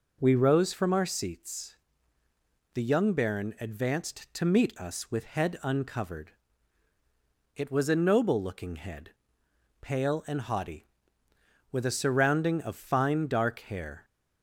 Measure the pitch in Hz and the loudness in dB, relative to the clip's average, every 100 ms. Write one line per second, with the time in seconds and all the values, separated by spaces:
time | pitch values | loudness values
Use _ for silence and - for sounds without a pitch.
0 | _ _ 131 127 135 156 185 - 185 185 | _ _ 4 6 6 6 4 0 0 2
1 | 180 - 92 85 - - - _ _ _ | 0 -4 -6 -8 -12 -12 -12 _ _ _
2 | _ _ _ _ _ _ _ 127 120 147 | _ _ _ _ _ _ _ -6 2 2
3 | 214 160 113 104 101 - 113 107 123 151 | 4 2 0 0 -4 -6 -10 -4 -2 -2
4 | - - - - 170 202 247 - 90 - | -6 -14 -16 -2 2 4 2 -2 -10 -10
5 | - 113 - - 170 175 139 135 131 127 | -4 -6 -4 -2 -2 -2 -4 -2 -4 -8
6 | 98 80 78 _ _ _ _ _ _ _ | -6 -10 -12 _ _ _ _ _ _ _
7 | _ _ _ _ _ - 139 135 143 160 | _ _ _ _ _ -10 -2 0 2 2
8 | 175 214 220 117 92 - 90 80 95 76 | 4 4 4 0 -2 -8 -10 -8 -10 -12
9 | 76 _ _ _ _ _ _ _ - 135 | -16 _ _ _ _ _ _ _ -6 -2
10 | 139 156 - 147 120 107 87 76 _ _ | -2 -2 -4 -6 -2 -4 -4 -12 _ _
11 | _ _ _ _ _ _ _ 131 123 - | _ _ _ _ _ _ _ -4 -2 0
12 | 143 127 135 151 165 165 117 - - 131 | 2 4 4 4 0 -2 -6 -12 0 2
13 | 135 151 151 120 117 - - 95 78 73 | 2 0 0 2 0 -2 -10 -8 -8 -14
14 | _ _ _ _ | _ _ _ _